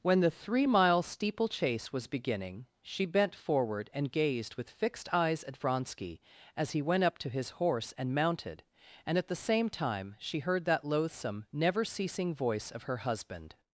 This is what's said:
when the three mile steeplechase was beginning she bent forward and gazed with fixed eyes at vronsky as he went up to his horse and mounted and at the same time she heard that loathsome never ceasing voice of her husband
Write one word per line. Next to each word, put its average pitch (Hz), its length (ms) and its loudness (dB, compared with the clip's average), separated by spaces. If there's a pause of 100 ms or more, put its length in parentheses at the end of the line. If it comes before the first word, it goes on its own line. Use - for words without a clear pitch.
when 185 200 6
the 170 100 6
three 254 340 0
mile 185 380 6
steeplechase 208 880 -2
was 123 140 -4
beginning 110 580 -4 (160)
she - 240 -2
bent 190 300 2
forward 110 580 0
and 139 180 -2
gazed 139 440 0
with 123 120 -6
fixed - 460 -4
eyes 165 300 2
at 135 120 -10
vronsky 127 640 -4 (380)
as 151 140 -2
he 151 100 0
went 175 220 2
up 170 160 2
to 143 100 -6
his 127 220 -4 (100)
horse 143 360 0
and 131 180 -2
mounted 156 480 0 (420)
and 165 120 2
at 180 100 -2
the 180 80 -2
same 226 320 0
time 104 500 -2
she - 220 -6
heard 180 240 -2
that 160 220 2
loathsome 147 680 -2
never 180 320 2
ceasing 180 500 -4
voice 120 380 -2
of - 120 -10
her 127 140 -4
husband 101 580 -6 (180)